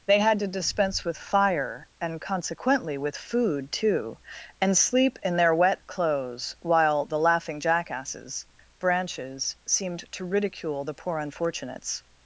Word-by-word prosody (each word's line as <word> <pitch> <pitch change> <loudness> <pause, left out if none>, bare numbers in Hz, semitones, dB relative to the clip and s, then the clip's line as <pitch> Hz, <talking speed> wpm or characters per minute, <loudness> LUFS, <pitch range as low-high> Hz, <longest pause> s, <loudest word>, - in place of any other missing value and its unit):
They 200 +1 +8
had 215 0 +4
to 205 - -1
dispense 195 +1 0
with 170 -1 -2
fire, 195 -7 +1
and 165 -1 -4
consequently 185 - -1
with 145 +1 -4
food 155 - -1
too, 220 -1 0 0.4
and 195 0 +3
sleep 255 +7 +5
in 175 -2 -1
their 170 -1 +6
wet 180 +4 +3
clothes, 135 -8 -2
while 160 -3 +3
the 155 -1 -2
laughing 165 -1 +2
jackasses, 165 -5 -2 0.3
branches, 180 -8 -1
seemed 180 -3 0
to 185 - -7
ridicule 180 -7 -2
the 155 -1 -7
poor 170 -3 -4
unfortunates. 155 +3 -5
170 Hz, 135 wpm, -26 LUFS, 150-195 Hz, 0.4 s, They